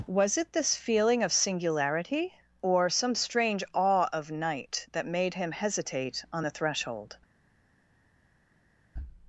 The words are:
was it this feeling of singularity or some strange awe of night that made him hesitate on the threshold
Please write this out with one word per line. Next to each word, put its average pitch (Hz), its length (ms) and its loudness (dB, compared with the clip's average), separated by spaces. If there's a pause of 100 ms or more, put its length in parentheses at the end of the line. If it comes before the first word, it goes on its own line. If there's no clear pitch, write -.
was 196 280 2
it 330 180 -2
this 311 220 2
feeling 226 460 2
of 180 100 0
singularity 175 1000 0 (300)
or 180 260 4
some 247 240 0
strange 226 580 0
awe 190 400 4
of 156 200 -4
night 156 640 -4
that 160 120 -2
made 175 300 -2
him 175 160 -4
hesitate 156 840 -4
on 165 120 -2
the 151 80 -2
threshold 127 680 -4 (2000)